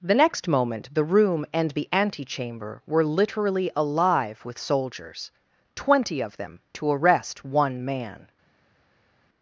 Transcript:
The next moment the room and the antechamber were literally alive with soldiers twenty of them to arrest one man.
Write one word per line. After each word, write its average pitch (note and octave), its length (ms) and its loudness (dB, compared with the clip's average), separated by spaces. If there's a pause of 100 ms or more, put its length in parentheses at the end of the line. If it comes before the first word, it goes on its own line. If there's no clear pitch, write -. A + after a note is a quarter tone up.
The F#3 120 2
next D4+ 320 4
moment B2 480 0
the D3+ 80 2
room F3 500 4
and D#3+ 180 0
the C#3+ 220 -4
antechamber A#2+ 920 -4
were D#3 180 2
literally F#3+ 720 0
alive D3+ 680 0
with B2 140 -12
soldiers B2+ 720 -4 (440)
twenty B3 460 0
of G#2+ 160 -8
them E2+ 220 -12 (140)
to D3+ 180 -4
arrest D3 540 2
one C3+ 400 -2
man. B2+ 460 -8 (1120)